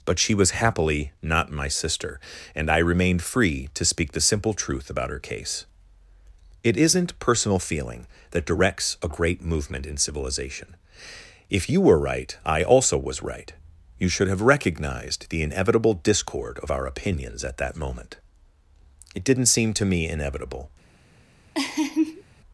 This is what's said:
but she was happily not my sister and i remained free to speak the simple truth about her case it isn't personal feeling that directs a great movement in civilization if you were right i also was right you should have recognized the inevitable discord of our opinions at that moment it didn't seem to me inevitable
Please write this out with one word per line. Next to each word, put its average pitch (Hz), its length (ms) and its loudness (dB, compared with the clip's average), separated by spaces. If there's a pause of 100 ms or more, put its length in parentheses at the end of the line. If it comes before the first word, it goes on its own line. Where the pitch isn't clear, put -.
but 90 140 0
she - 140 2
was 98 180 6
happily 78 600 0 (100)
not 80 300 0
my 71 160 -6
sister - 520 -4 (360)
and 76 160 -2
i 78 60 4
remained 87 440 4
free 76 520 0
to - 120 -4
speak - 280 0
the - 80 -2
simple 107 320 2
truth - 360 -6
about 64 220 -6
her 71 80 -8
case - 460 -10 (960)
it 117 140 4
isn't 175 420 4
personal 107 400 2
feeling 60 480 -6 (240)
that - 140 -2
directs - 580 2
a - 40 -4
great 85 340 0
movement 71 440 -4
in 73 120 -8
civilization 65 760 -4 (760)
if 98 200 0
you 175 120 4
were 110 180 8
right 65 360 -4 (100)
i 78 180 0
also 127 340 6
was 65 240 -6
right - 320 -10 (460)
you 92 80 0
should 95 200 2
have 95 140 -2
recognized 78 880 0
the 80 140 -2
inevitable 95 520 2
discord 65 640 -2
of - 120 -8
our 67 160 -2
opinions 65 580 -6
at 64 140 -10
that 65 180 -6
moment 67 400 -8 (1000)
it 92 100 -8
didn't 127 280 4
seem 110 220 2
to 104 120 0
me 85 220 2
inevitable 69 640 -6 (1800)